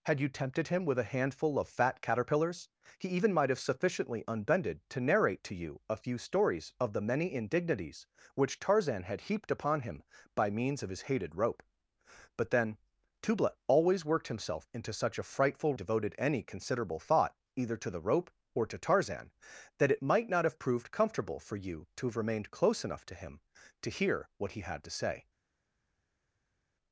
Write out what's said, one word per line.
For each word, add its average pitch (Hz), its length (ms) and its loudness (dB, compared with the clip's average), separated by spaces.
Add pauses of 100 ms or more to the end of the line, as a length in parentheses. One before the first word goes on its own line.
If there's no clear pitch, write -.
Had 156 140 2
you 143 100 0
tempted 139 400 -2
him 180 160 0
with 135 120 2
a 113 140 0
handful 135 480 0
of 92 80 -2
fat - 340 2
caterpillars 151 680 0 (280)
he - 120 -6
even 185 220 4
might 147 200 4
have 127 80 2
sufficiently 131 680 -2
unbended 113 640 0
to - 100 -6
narrate 135 440 2
to - 100 -10
you 82 340 -6
a 110 100 -2
few 123 200 -6
stories 135 640 0
of 117 140 0
the 107 80 0
many 139 300 0
indignities 123 760 -2 (260)
which 139 240 0
Tarzan 156 460 2
had 92 180 -6
heaped - 300 -4
upon 147 300 0
him 90 200 -8 (320)
by 107 160 2
means 127 320 0
of 95 80 -4
his 92 120 -8
hated 92 340 -2
rope; 101 260 0 (760)
but 117 140 0
then 113 300 2 (420)
Tublat 175 460 0
always 165 360 6
worked 151 260 -2
himself 101 440 -6
into 113 180 -6
such 110 280 -2
a 101 100 -8
frightful 139 460 2
devoted 104 460 -2
any 127 240 0
considerable 98 560 -4
thought 135 360 2 (200)
either 117 220 -2
to 113 120 -6
the 87 140 -6
rope 143 260 2 (240)
or 113 140 0
to 107 100 -10
Tarzan, 117 560 0 (460)
that 139 120 6
it - 120 2
might 202 260 2
not 175 160 2
have 160 140 0
proved 123 320 -2
comfortable 120 480 0
for - 180 -10
you 90 380 -8
to - 100 -6
have 113 120 -2
remained 110 340 -2
close - 340 2
enough 85 220 -6
to - 80 -14
him 76 260 -14 (400)
to - 80 -6
hear 113 480 -2
what 98 140 -4
he 107 100 -8
had 82 220 -8
to 82 80 -14
say. - 340 -4 (1700)